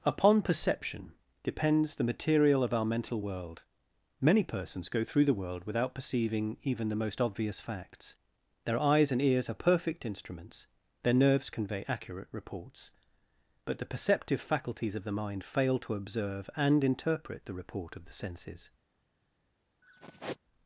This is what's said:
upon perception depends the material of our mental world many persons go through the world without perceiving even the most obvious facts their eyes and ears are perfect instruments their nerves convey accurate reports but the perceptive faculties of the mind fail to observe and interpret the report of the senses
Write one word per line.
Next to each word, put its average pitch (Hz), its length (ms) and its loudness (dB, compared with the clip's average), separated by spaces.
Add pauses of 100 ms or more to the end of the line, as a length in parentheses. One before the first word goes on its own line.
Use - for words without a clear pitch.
upon 208 380 6
perception - 720 -2 (320)
depends 156 520 2
the - 80 0
material 143 600 4
of 117 100 0
our 113 120 2
mental 113 360 -2
world 90 440 -6 (580)
many 185 240 6
persons 92 420 -6
go 117 160 0
through 143 220 4
the 139 80 4
world 90 320 -4
without 113 280 -2
perceiving 110 720 -2
even 113 240 0
the 107 80 0
most 107 240 -2
obvious 107 400 -2
facts - 560 -10 (480)
their 117 160 0
eyes 147 320 4
and 127 100 0
ears 131 280 2
are - 180 0
perfect 175 380 2
instruments - 600 -10 (360)
their 123 100 4
nerves 135 360 6
convey 101 400 -4
accurate - 440 -6
reports - 600 -10 (760)
but 131 140 -4
the - 80 -8
perceptive - 540 0
faculties 117 540 -4
of 101 80 -6
the 104 80 -4
mind 101 320 -4
fail 131 360 0
to 117 160 -4
observe 98 600 -4
and 147 280 4
interpret 143 640 -2
the 98 80 -8
report 90 400 -8
of 85 100 -14
the - 80 -16
senses 90 560 -10 (2000)